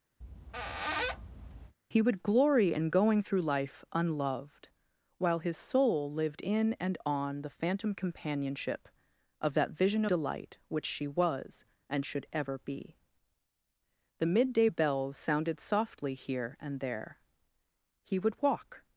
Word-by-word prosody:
He 225 Hz, -, +6 dB
would 220 Hz, -5 st, +3 dB
glory 235 Hz, -, +6 dB
in 160 Hz, +1 st, +1 dB
going 210 Hz, +5 st, +5 dB
through 195 Hz, -2 st, +1 dB
life 140 Hz, -3 st, -2 dB
unloved, 145 Hz, -4 st, -2 dB, 0.5 s
while 170 Hz, -2 st, +2 dB
his 165 Hz, -1 st, -3 dB
soul 225 Hz, -, +2 dB
lived 155 Hz, 0 st, -2 dB
in 220 Hz, +3 st, +2 dB
and 185 Hz, 0 st, -1 dB
on 140 Hz, -1 st, -1 dB
the 150 Hz, -, -7 dB
phantom 195 Hz, +7 st, -1 dB
companionship 145 Hz, -7 st, -4 dB, 0.5 s
of 155 Hz, -2 st, +1 dB
that -, -, +3 dB
vision 205 Hz, +6 st, +3 dB
delight 175 Hz, -7 st, -1 dB
which 155 Hz, -1 st, -3 dB
she 145 Hz, -, -2 dB
was 155 Hz, -1 st, -1 dB, 0.2 s
and 140 Hz, 0 st, -1 dB
should 140 Hz, -1 st, -4 dB
ever 135 Hz, -3 st, -2 dB
be. 140 Hz, +1 st, -9 dB, 1.2 s
The 165 Hz, -, +1 dB
midday 225 Hz, +4 st, +5 dB
bells 140 Hz, -7 st, +1 dB
sounded 155 Hz, +1 st, 0 dB
softly 205 Hz, -11 st, -1 dB
here 130 Hz, -1 st, -5 dB
and 140 Hz, -2 st, -7 dB
there. 125 Hz, -5 st, -6 dB, 0.8 s
He 190 Hz, -, -2 dB
would 220 Hz, +7 st, 0 dB
walk. 285 Hz, -, 0 dB
160 Hz, 125 wpm, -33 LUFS, 140-205 Hz, 1.2 s, He